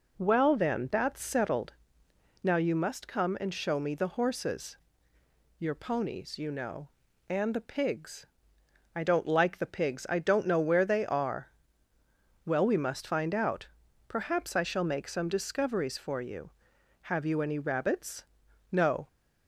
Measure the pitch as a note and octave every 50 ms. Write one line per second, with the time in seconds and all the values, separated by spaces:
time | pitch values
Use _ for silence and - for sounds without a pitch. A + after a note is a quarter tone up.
0 | _ _ _ - F#3 F#3+ A3 A#3+ C4+ D4 D4+ A3 F3+ D3+ B2 - B2 C3 - A3
1 | A#3 C#4 - - - - - B3 G#3+ - C3+ A#2+ - - - _ _ _ _ _
2 | _ _ _ _ _ _ _ _ - F#3+ F3 E3+ E3+ E3+ E3 D#3+ D#3+ G3+ B3+ -
3 | - - - A3+ F3+ F3+ G3 - G3 G3 F3+ - - - D3+ C#3+ C#3+ D3 D3+ D3
4 | F#3 F3+ - - A#3+ B3+ B3 - - D3+ F2 - - - - _ _ _ _ _
5 | _ _ _ _ _ _ _ _ _ _ _ _ E3 D#3 C#3+ - - - A#3 A#3
6 | A3 D3+ - - - - - - D3+ D3+ C#3+ C#3 B2+ A2+ - - D3 - _ _
7 | _ _ _ _ _ - F#3 G3 G#3 A3+ G#3+ A#3 - - - C#4+ C#4+ A3 A#2+ D#3+
8 | D#3 - - - - _ _ _ _ _ _ _ _ _ _ _ _ _ _ E3+
9 | D#3+ F3 F3 E3 - D3 D#3 D#3+ E3+ F3 - - F3+ - - - E3 C#3+ B2+ C3
10 | - - F3 F3 E3 - G3 G#3+ - F3+ F3 E3 D#3 D#3 E3+ F3 F#3+ F#3+ G#3 G#3+
11 | A3 - - C#3+ C#3+ C3 A#2+ B2+ C3+ - _ _ _ _ _ _ _ _ _ _
12 | _ _ _ _ _ _ _ _ _ E3 D#3+ D3+ F3+ A#3+ A3+ E3 C#3+ B2+ B2+ -
13 | - - E3 D#3 D#3 D#3+ F#3 A3 A3+ D3+ F#2+ - - - - _ _ _ _ _
14 | _ _ - A3+ - - E4+ F4 - - - F#3 E3+ - - F#3+ F3 E3 C#3+ C#3
15 | - - - F3 E3+ E3+ F#3+ G3 - - - - C#4 C4 A#3+ G3 D3 C3 - -
16 | - - C#3 B2+ B2 A#2+ G#2 E2+ - - _ _ _ _ _ _ _ _ _ _
17 | _ - F#3 D#3+ D3 D#3 D#3+ D3+ D3+ D3+ D3+ D3 C#3+ D3+ C3+ B2+ - - F4 -
18 | - - - - - _ _ _ _ _ - _ _ _ - F3+ E3+ D3+ B2+ -
19 | - _ _ _ _ _ _ _ _